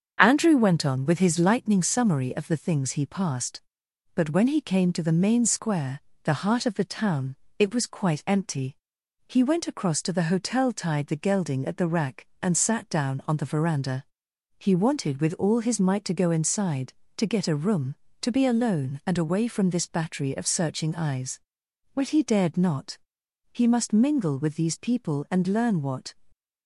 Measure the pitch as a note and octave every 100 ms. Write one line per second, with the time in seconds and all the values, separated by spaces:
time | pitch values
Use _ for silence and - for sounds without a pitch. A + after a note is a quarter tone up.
0 | _ - G3 D4 E4 C#4+ G#3+ E3 D3 C3
1 | C3+ E3+ F#3 E3 F3 A#3+ - G3 E3 -
2 | A#3 C#3+ B2+ - - D#3+ - D3+ C3 -
3 | C#3 - F#3 B2+ - - _ _ _ _
4 | _ - D#3 F3 B3 D4+ - F#3+ F3+ F3
5 | E3 E3 G3 A#3+ A3+ - A3+ F#3 C3+ C#3
6 | - - - D3 G3 A#3+ A#3+ G3 F#3 -
7 | G#3+ D3 C3 C3 - _ G3+ A#3+ - -
8 | F#3 D3+ - G3+ F#3 C#3 C3 - _ _
9 | _ _ _ B3+ B3 E4+ E4 - F#3 D#3
10 | - F3+ E3 F#3 - B3+ C4 - E3+ D3
11 | D3 D3+ G3 G3 D3+ C3 D3 F3 F3 E3+
12 | C#3 - - _ F#3 E3+ - A3 - E3
13 | C#3 C3+ - D#3 D3 D3+ E3 D3 C3+ C3
14 | - _ _ _ _ _ G3+ F3+ A3+ D4
15 | D#3+ C3+ D#3 E3 G3 A#3 A3+ A3 F#3 G3+
16 | - F3 F3 E3 D#3 - F#3+ C3+ C3 _
17 | - - G#3 A3 F3 D3 F3 F#3+ C3 -
18 | - _ - C4+ C4 A#3 A#3+ E3+ C3+ C#3+
19 | - F3 D#3+ F#3 A#3 - F#3 F3 - E3
20 | D#3+ - C#3 - - - D#3 - D#3 D#3+
21 | D#3+ C3 B2+ - _ _ _ _ _ -
22 | C4+ D#4 - G#3 F3+ F3+ F3+ C3+ - -
23 | _ _ _ _ _ - A#3+ A#3+ - G#3+
24 | C#4 D4+ E3+ C3+ D3+ D3+ E3 - - A#3+
25 | - C#3+ D3 F#3 F#3 G#3 A#3+ F3+ C#3 C3
26 | - - - _ _ _